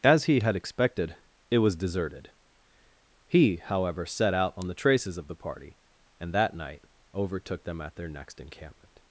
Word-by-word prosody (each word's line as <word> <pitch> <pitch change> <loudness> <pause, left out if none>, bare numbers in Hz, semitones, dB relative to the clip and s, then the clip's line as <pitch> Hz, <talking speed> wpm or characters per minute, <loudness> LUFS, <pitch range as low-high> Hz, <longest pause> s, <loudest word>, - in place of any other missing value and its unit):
As 155 -1 +8
he 150 -5 +5
had 110 -2 +1
expected, 95 - -1 0.4
it 120 - +6
was 105 -4 +4
deserted; 90 0 -5 1.0
he, 155 - +6
however, 90 -1 -3
set - - +1
out 95 0 +1
on 90 0 -6
the 90 - -5
traces 125 -6 +2
of 85 -5 -10
the - - -10
party, - - -12 0.4
and 85 0 -9
that 110 +2 +2
night 75 -3 -11 0.3
overtook 95 -1 -5
them 85 -2 -8
at 75 +3 -11
their 85 -1 -9
next 75 -2 -14
encampment. - - -19
95 Hz, 170 wpm, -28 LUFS, 85-105 Hz, 1.0 s, As